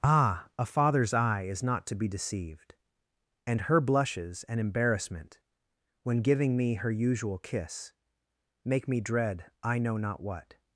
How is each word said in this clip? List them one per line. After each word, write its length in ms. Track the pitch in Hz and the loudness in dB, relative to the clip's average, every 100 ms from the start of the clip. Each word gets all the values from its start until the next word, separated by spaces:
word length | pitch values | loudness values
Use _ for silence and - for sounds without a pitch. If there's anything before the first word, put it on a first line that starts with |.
Ah, 460 | 139 156 120 87 - - | 6 6 4 0 -8 -6
a 80 | |
father's 480 | 117 - 147 143 113 | -2 2 4 4 2
eye 300 | 117 117 104 | 2 2 0
is 180 | 92 95 | -4 -4
not 240 | 127 127 - | -2 -2 -4
to 80 | |
be 120 | 98 107 | -4 -2
deceived; 680 | 98 - 101 82 78 _ - _ _ _ _ _ _ | -2 -4 -4 -6 -10 _ -20 _ _ _ _ _ _
and 160 | - 117 | -4 -2
her 180 | - 165 | 2 2
blushes 640 | 131 135 135 - 87 87 | 4 2 2 -4 -8 -10
and 140 | - 113 | -6 -2
embarrassment, 800 | 107 117 120 104 - 85 73 - _ _ _ _ _ _ | 0 2 2 2 -2 -10 -12 -20 _ _ _ _ _ _
when 180 | 123 120 | 0 2
giving 360 | 117 139 139 123 | 4 4 2 2
me 160 | 120 | 0
her 160 | 110 120 | 0 -2
usual 460 | 110 120 120 110 92 | 0 0 0 -2 -6
kiss, 560 | - 110 82 - - _ _ _ _ _ _ _ | -6 -6 -6 -12 -14 _ _ _ _ _ _ _
make 220 | 127 131 - | -2 -2 0
me 120 | 123 | -2
dread 520 | 104 117 113 90 - _ | 0 0 0 -4 -12 _
I 160 | 117 120 | -2 0
know 200 | 117 110 | 0 0
not 220 | 104 101 | -2 -4
what. 360 | 101 85 - - _ | -8 -8 -12 -20 _